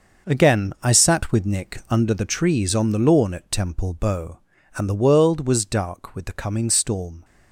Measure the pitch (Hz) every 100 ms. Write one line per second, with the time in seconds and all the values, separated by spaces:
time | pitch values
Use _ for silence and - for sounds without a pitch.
0 | _ _ - 135 160 110 98 - 123 117
1 | - 165 - 117 95 98 87 - - 117
2 | 113 98 101 - 175 143 92 110 110 107
3 | 127 165 101 87 _ - 92 80 92 85
4 | 110 92 82 82 _ _ _ - 101 101
5 | 131 147 160 160 127 123 104 110 87 87
6 | - 98 - - 104 107 117 - - 98
7 | 90 82 - _ _